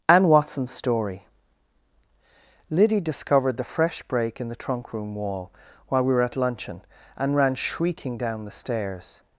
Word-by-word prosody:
ANNE 180 Hz, +2 st, +9 dB
WATSON'S 150 Hz, -4 st, +4 dB
STORY 105 Hz, -8 st, -2 dB, 1.4 s
Liddy 210 Hz, +6 st, +4 dB
discovered 140 Hz, -, +2 dB
the 125 Hz, -, -2 dB
fresh 165 Hz, +5 st, 0 dB
break 120 Hz, -1 st, -2 dB
in 120 Hz, -, -5 dB
the 120 Hz, -, -8 dB
trunk 125 Hz, -1 st, -5 dB
room 105 Hz, -1 st, -6 dB
wall 100 Hz, -3 st, -6 dB, 0.4 s
while 130 Hz, -1 st, +2 dB
we 130 Hz, 0 st, +3 dB
were 125 Hz, -, +4 dB
at 125 Hz, +2 st, -2 dB
luncheon, 125 Hz, -3 st, -3 dB, 0.3 s
and 140 Hz, +2 st, 0 dB
ran 135 Hz, -2 st, +4 dB
shrieking 155 Hz, -3 st, -1 dB
down 115 Hz, -3 st, -4 dB
the 105 Hz, -, -11 dB
stairs. 100 Hz, -7 st, -4 dB
125 Hz, 155 wpm, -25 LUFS, 110-140 Hz, 1.4 s, ANNE